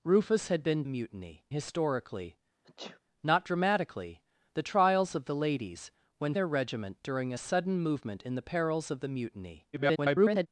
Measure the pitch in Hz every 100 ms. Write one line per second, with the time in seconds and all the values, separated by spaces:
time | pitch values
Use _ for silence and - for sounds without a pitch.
0 | 165 196 202 220 - 170 160 156 139 127
1 | 113 98 87 80 _ 147 - 175 156 127
2 | - 101 87 - _ _ _ - - -
3 | _ _ 147 170 - 175 190 202 165 107
4 | 87 85 _ _ _ - - 208 185 190
5 | 190 165 135 143 151 139 101 85 - _
6 | _ _ 147 151 180 147 127 117 98 -
7 | - 131 127 123 - 180 180 185 160 143
8 | 113 98 123 127 - 175 160 160 156 135
9 | 139 131 117 104 90 82 _ 143 143 151
10 | 143 151 208 208 170